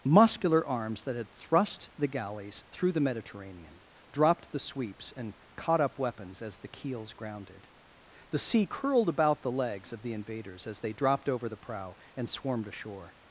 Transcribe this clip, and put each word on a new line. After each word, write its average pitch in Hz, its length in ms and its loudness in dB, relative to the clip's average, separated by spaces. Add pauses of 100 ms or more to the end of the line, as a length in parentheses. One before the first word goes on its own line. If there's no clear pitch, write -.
Muscular 160 600 6
arms 113 380 -4
that 127 120 -4
had 117 160 -8
thrust - 640 2
the 147 120 0
galleys 104 640 -6
through 180 200 0
the 165 80 0
Mediterranean, 98 800 -4 (300)
dropped 151 400 4
the 151 60 -4
sweeps - 580 -6
and 113 200 -8 (200)
caught 165 240 2
up 139 200 0
weapons 107 420 -4
as 107 160 -8
the - 100 -14
keels 117 460 -8
grounded. 104 540 -12 (640)
The 147 80 0
sea 214 260 4
curled 247 440 2
about 151 340 4
the 123 80 0
legs 117 420 -4
of 110 80 -12
the 117 120 -4
invaders 104 520 -8
as 110 140 -8
they 110 120 -4
dropped 135 380 0
over 123 180 -2
the 110 100 -6
prow 95 400 -10 (200)
and 120 100 -2
swarmed 120 400 -2
ashore. 98 480 -12 (160)